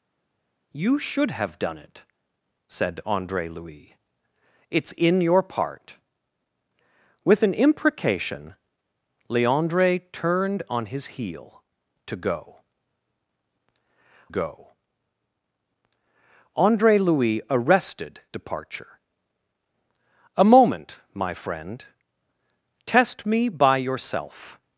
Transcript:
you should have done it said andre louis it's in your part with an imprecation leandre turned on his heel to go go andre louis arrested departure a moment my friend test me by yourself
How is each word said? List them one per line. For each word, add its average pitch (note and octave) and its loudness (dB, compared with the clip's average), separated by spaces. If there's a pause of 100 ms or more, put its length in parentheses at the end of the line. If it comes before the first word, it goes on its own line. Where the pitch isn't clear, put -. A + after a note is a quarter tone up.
(720)
you G#3 0
should C#4+ -2
have G#2 -6
done E2 -4
it - -20 (640)
said F2+ -4
andre F#2 -4
louis E2 -16 (760)
it's - -4
in F3 2
your F3 4
part D#2+ -6 (1300)
with G3 4
an G3 2
imprecation C#3 0 (760)
leandre D#3+ 2 (120)
turned F#3+ -2
on A#2 -4
his C3+ -10
heel E2 -10 (440)
to G#2+ -8
go F2 -6 (1600)
go - -8 (1800)
andre G#3 4
louis C#3 2
arrested C3 0
departure - -12 (1400)
a G3+ 4
moment G3+ 4 (140)
my F#2 -4
friend F2 -8 (1000)
test - 2
me A3+ 0
by C#3 4
yourself B2 -8 (200)